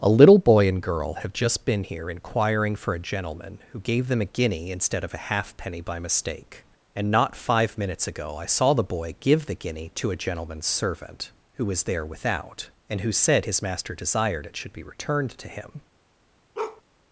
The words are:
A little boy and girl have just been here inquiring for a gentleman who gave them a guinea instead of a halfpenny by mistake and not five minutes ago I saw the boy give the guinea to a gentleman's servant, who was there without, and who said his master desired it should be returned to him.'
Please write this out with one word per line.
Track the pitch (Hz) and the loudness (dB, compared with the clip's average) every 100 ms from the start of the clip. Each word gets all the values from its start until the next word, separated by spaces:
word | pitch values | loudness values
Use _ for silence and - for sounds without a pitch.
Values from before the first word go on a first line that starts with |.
A | 101 | 6
little | 110 156 202 | 10 12 12
boy | 151 107 98 | 10 8 6
and | 92 | 2
girl | 92 82 76 | -2 -4 -4
have | 82 101 | -6 -8
just | - 117 - | -2 -2 0
been | - 104 | 0 -2
here | 92 85 82 | -2 -8 -8
inquiring | 87 - 120 107 110 107 107 | -10 -4 0 2 2 0 -2
for | - | -4
a | 90 | -4
gentleman | 92 98 87 78 95 92 - | -4 -6 -6 -8 -12 -16 -14
who | 113 | -8
gave | 98 117 127 | -2 0 2
them | 120 | 0
a | 101 | 0
guinea | - 123 82 87 | 0 0 0 -6
instead | 92 - 92 | -4 -2 -2
of | 85 | -4
a | - | -8
halfpenny | - 101 - - 95 85 | -2 -4 -4 -10 -10 -8
by | 85 85 | -8 -8
mistake | 87 - - 78 - - - _ _ - | -4 -4 -4 -8 -14 -20 -20 _ _ -4
and | 104 | 2
not | 110 131 - | 2 2 -2
five | - 117 110 - | 0 2 2 -2
minutes | 98 82 - | -6 -4 -6
ago | 82 76 76 | -6 -8 -8
I | 85 | -4
saw | - 131 | 2 4
the | 143 | 2
boy | 101 87 82 - | 0 -4 -6 -2
give | 131 156 143 | 2 2 2
the | 92 | -8
guinea | 85 78 82 - | -8 -8 -10 -4
to | 107 | -4
a | 90 | -2
gentleman's | - 85 80 78 - | -4 -6 -8 -6 -4
servant, | - 104 82 - 85 - _ _ | -2 -2 -4 -10 -12 -14 _ _
who | - 104 | -4 -2
was | 90 | -2
there | - 87 78 | -2 -4 -4
without, | 80 120 87 - - - _ _ | -6 -4 -4 -6 -14 -16 _ _
and | 101 | -4
who | 110 | -2
said | 101 - 131 | 0 2 2
his | 101 92 | 2 -4
master | 95 92 - | -4 -6 -8
desired | 90 - 113 110 80 69 | -8 -4 -2 -2 -4 -8
it | - | -12
should | - | -12
be | - | -14
returned | - - - 147 131 - | -16 -10 -4 -2 -2 -8
to | - | -12
him.' | - - 151 _ _ _ _ _ _ _ - 440 - _ _ _ | -12 -12 -16 _ _ _ _ _ _ _ -8 -8 -8 _ _ _